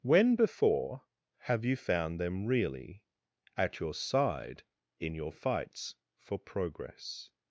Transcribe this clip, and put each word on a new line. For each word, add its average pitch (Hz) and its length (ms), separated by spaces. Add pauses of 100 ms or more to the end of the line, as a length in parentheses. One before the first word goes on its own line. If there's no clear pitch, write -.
When 202 320
before 92 640 (400)
have 113 220
you 127 120
found 85 440
them 92 280
really 87 580 (500)
at 92 240
your 80 140
side 73 680 (360)
in 80 140
your 78 180
fights - 640 (200)
for - 240
progress? - 920 (200)